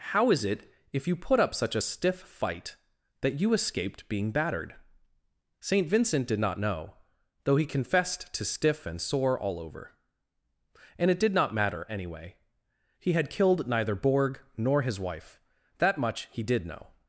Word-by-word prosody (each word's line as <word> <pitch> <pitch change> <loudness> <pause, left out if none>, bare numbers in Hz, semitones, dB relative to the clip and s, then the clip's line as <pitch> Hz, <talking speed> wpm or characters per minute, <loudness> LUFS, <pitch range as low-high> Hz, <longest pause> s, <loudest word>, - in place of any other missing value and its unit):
How - - +3
is - - +4
it, - - -3 0.2
if 135 +2 -4
you 180 - +2
put 215 +11 +2
up - - +4
such - - -1
a - - +1
stiff 185 +1 0
fight, - - -6 0.4
that 135 +3 -1
you 220 +3 +3
escaped 100 - -1
being 105 0 -2
battered?" - - -2 0.8
Saint 190 -4 +1
Vincent 215 - +3
did 110 -3 -1
not 100 -3 0
know, 100 -6 -3 0.5
though 140 0 +4
he 150 -2 0
confessed 180 +8 +1
to - - -3
stiff 155 0 +1
and 85 0 -7
sore 130 - +1
all 95 -4 -4
over. 80 -2 -12 1.1
And 175 +1 +4
it 180 - 0
did 220 -2 +3
not 185 - +3
matter, 105 -2 0
anyway. 90 -4 -9 0.6
He 180 - 0
had 160 -5 +1
killed 185 - +3
neither 110 -3 +1
Borg 135 +4 +2 0.2
nor 135 +5 +2
his 110 -7 -3
wife, 90 -4 -8 0.4
that - - +4
much - - -3
he 115 - -5
did 120 -6 0
know. 85 - -13
130 Hz, 170 wpm, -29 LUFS, -, 1.1 s, is